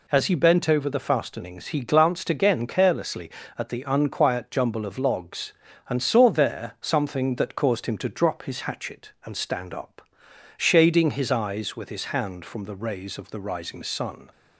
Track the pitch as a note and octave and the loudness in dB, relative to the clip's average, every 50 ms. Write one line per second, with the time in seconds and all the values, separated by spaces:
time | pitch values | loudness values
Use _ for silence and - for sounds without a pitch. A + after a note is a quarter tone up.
0 | _ _ - C#3 C3 - F#3 C#3 D3 E3 F3 F3 - - D#3 D3 C3+ C#3+ B2+ C3+ | _ _ 2 2 4 2 2 4 6 6 6 6 4 4 2 2 2 -2 -4 -4
1 | - - C#3 A2+ - - - A2+ F2+ F2+ F2+ - - - - D3 B2+ - D3+ D#3 | 0 0 0 0 0 -6 -10 -10 -10 -10 -12 -12 -10 -6 -4 -4 -2 4 6 6
2 | D#3 E3+ F3+ - - - D#3+ B2+ - G3+ F3 A2+ A#2+ - - - F#3+ F#3 D#3+ A2+ | 6 6 2 -2 -2 -4 -2 2 2 2 2 2 -2 -2 2 4 4 4 4 2
3 | F#2 - - F#2 E2+ E2 - - - - - - A#2 - B2 B2 C3+ C3+ C3+ C#3+ | -4 -6 -8 -8 -10 -10 -14 -16 -18 -14 -8 -8 -6 -4 -4 -6 -2 0 2 2
4 | D3 C#3 - - E3 C3+ B2 B2 - _ - C#3 B2+ A#2+ G#2+ A2+ G#2+ G2+ G2+ B2 | 2 0 2 2 4 4 4 0 -4 _ -2 0 0 0 0 -2 -4 -4 -4 0
5 | C3+ C3 A2 F#2 F2+ F2 - - - - - _ _ - - - _ - B2 B2 | 0 0 0 0 -4 -10 -12 -12 -12 -12 -14 _ _ -20 -20 -20 _ -4 -4 -2
6 | - - - A3+ B3+ A3+ D3 D#3 C#3+ B2 C#2+ D2+ A2+ A#2 - _ - - - D3+ | -2 4 6 6 6 6 6 4 2 2 0 -6 -10 -10 -12 _ -4 0 0 0
7 | D3 C#3+ - C3+ C3 C3+ B2+ B2 C3+ - - - - C3+ A#2+ - - - A2+ G2+ | 0 0 -2 -2 -2 -2 0 0 -2 -4 0 0 0 2 0 0 -2 -4 -4 -4
8 | - A#2 - - E3+ D#3+ - _ - - B2+ - - - C3+ _ - - - _ | -4 -6 -2 0 0 0 0 _ -10 -8 -8 -6 -8 -8 -8 _ -10 -12 -12 _
9 | - - _ _ - - A2 - - _ A#2 F#2 F#2 F2+ E2+ D2+ - _ _ - | -20 -20 _ _ -14 -10 -8 -8 -6 _ -6 -6 -6 -8 -10 -10 -10 _ _ -20
10 | _ _ _ _ _ - - - - - - - - - - E3 D#3+ E3+ D#3+ E3+ | _ _ _ _ _ -20 -20 -20 -20 -20 -10 -4 -2 4 6 6 6 6 6 4
11 | E3 D3+ A#2+ C#3+ C3+ - C3 A#2 G#2+ G2+ G2 G#2+ G#2+ - - A#2 G2+ - G#2+ G2 | 2 4 0 -2 -2 0 0 0 0 -2 -4 -4 -6 -6 -8 -10 -10 -8 -8 -10
12 | - - - C3+ A2 G2 F#2 F2 E2+ - - A2 G2+ G2+ G2+ F#2+ A2 A2+ G#2 F#2 | -8 -4 -2 -2 -2 -2 -6 -10 -12 -10 -8 -8 -8 -8 -8 -6 -6 -6 -6 -6
13 | F#2+ G2 - - F#2+ - - G#2+ F#2+ G2+ F2+ F2 E2+ - - F2 E2+ - - - | -8 -10 -10 -10 -12 -10 -10 -8 -6 -6 -6 -6 -6 -10 -12 -10 -8 -8 -4 -4
14 | C3 G#2 D2 - - - _ _ _ _ _ | -4 -6 -6 -12 -18 -20 _ _ _ _ _